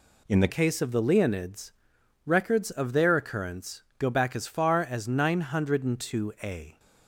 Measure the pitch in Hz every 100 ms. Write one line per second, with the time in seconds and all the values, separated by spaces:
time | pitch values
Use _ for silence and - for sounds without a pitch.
0 | _ _ - 98 95 - 160 160 135 120
1 | 113 208 156 95 90 98 - _ _ _
2 | _ _ - 175 190 220 - - 131 135
3 | 170 165 - 110 90 90 - - _ _
4 | 131 127 127 120 - - 160 165 147 120
5 | 110 131 151 175 143 156 143 143 131 123
6 | - 117 104 - 104 87 78 - _ _